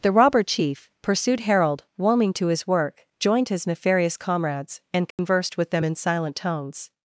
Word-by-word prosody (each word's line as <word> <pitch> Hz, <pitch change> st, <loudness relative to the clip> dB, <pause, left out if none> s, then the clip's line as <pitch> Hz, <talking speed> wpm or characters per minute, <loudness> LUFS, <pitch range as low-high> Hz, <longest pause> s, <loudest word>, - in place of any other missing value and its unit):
"The 200 Hz, -, +3 dB
robber 240 Hz, +4 st, +7 dB
chief," 150 Hz, -8 st, -2 dB
pursued 235 Hz, +5 st, +1 dB
Harold, 180 Hz, -10 st, +2 dB
warming 215 Hz, 0 st, +3 dB
to 185 Hz, -2 st, -1 dB
his 165 Hz, -2 st, 0 dB
work, 170 Hz, -6 st, -1 dB
"joined 235 Hz, +4 st, +2 dB
his 185 Hz, -4 st, -2 dB
nefarious 175 Hz, 0 st, +1 dB
comrades, 155 Hz, -6 st, -3 dB
and 180 Hz, -1 st, 0 dB
conversed 185 Hz, +1 st, -1 dB
with 170 Hz, -1 st, -1 dB
them 170 Hz, -2 st, 0 dB
in 160 Hz, 0 st, -1 dB
silent 165 Hz, -5 st, -2 dB
tones. 150 Hz, -7 st, -5 dB
180 Hz, 170 wpm, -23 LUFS, 165-200 Hz, -, robber